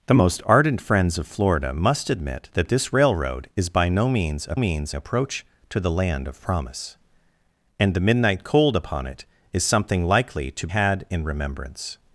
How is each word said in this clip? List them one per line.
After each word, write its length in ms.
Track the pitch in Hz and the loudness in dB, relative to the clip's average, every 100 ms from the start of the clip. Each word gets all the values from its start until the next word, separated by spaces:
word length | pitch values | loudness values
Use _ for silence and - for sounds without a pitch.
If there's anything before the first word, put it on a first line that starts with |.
| - | 4
The 80 | |
most 260 | 127 90 - - | 4 4 2 4
ardent 340 | 120 151 120 | 4 4 -2
friends 380 | - 104 90 82 | 0 2 2 0
of 80 | 73 | -8
Florida 460 | - 98 78 67 | 0 2 2 -2
must 360 | 69 98 139 - | 0 0 0 -2
admit 400 | 135 71 64 - | -4 -4 -8 -6
that 160 | - - | -4 0
this 220 | 131 - | -2 0
railroad 560 | 127 143 90 65 65 - | 2 2 2 -4 -6 -6
is 140 | - 87 | -4 0
by 180 | 92 87 | 0 2
no 220 | 92 123 | 2 2
means 380 | 123 80 73 - | 0 -2 -4 -6
a 80 | 131 | -2
means 380 | 110 76 73 | -2 -2 -4
approach 500 | 71 - 120 135 - _ _ _ | -8 -4 -4 -4 -8 _ _ _
to 100 | 107 | -4
the 120 | 90 | -2
land 360 | 85 92 71 69 | 0 0 -2 -6
of 140 | - | -10
promise; 560 | - 90 64 - - - _ _ _ _ _ _ _ - | -4 -4 -4 -12 -16 -18 _ _ _ _ _ _ _ 0
and 160 | 101 | 0
the 60 | 90 | 2
midnight 420 | 95 120 113 92 | 2 4 2 0
cold 320 | - 147 147 | 0 2 4
upon 320 | 95 - 73 65 | 0 -4 -8 -8
it 180 | 67 - _ _ | -12 -20 _ _
is 100 | 92 | -4
something 460 | - 107 101 92 87 | 2 0 2 0 2
likely 420 | 104 127 80 65 | 2 0 -6 -8
to 160 | - 82 | -8 -6
had 400 | 101 101 95 - | 0 0 0 -4
in 160 | 87 | -6
remembrance. 720 | 78 73 71 69 67 - - - _ | -4 -4 -4 -6 -12 -12 -14 -16 _